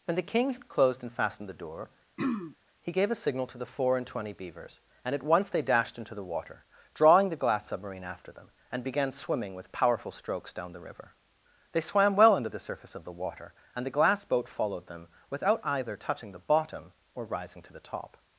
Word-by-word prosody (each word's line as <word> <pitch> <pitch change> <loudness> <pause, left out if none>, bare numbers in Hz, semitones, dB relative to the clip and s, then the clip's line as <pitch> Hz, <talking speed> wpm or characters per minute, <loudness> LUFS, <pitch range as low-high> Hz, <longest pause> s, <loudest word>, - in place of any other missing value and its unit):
When 170 - -1
the 185 - +1
King 235 +8 +1
had 245 0 -17
closed 130 -1 +3
and 120 -1 -9
fastened 105 -2 -2
the 95 - -10
door, - - -11 0.9
he 175 - -7
gave 190 +4 +2
a - - +2
signal 130 - -2
to 125 - -15
the 125 - -6
four 130 -1 +1
and 125 - -6
twenty 110 -4 -6
beavers, 90 -4 -14 0.2
and - - -1
at 145 - -3
once 165 +7 +4
they - - +1
dashed 115 -3 +2
into 115 0 -10
the 100 -2 -8
water, 90 - -8 0.3
drawing 170 +6 +9
the 165 - -4
glass 105 -5 +1
submarine 95 -1 -8
after 90 -1 -11
them, - - -21 0.2
and 125 - -3
began 135 +2 -1
swimming 115 -7 -3
with 95 0 -13
powerful 120 -2 +1
strokes - - -7
down 90 -1 -8
the 90 - -13
river. - - -16 0.6
They 165 - +1
swam 200 +3 +4
well 220 +1 +10
under 120 -12 -1
the - - -8
surface - - -9
of - - -11
the 90 - -10
water, 90 +2 -8 0.2
and 125 - -3
the 135 - -3
glass 200 +9 +4
boat 125 - 0
followed 95 -4 -4
them 85 -1 -13 0.2
without 195 +11 +1
either 130 -4 -2
touching 130 -8 -5
the 90 - -14
bottom 155 - 0 0.2
or - - -6
rising - - -7
to - - -21
the - - -15
top. - - -10
125 Hz, 220 wpm, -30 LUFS, 105-165 Hz, 0.9 s, well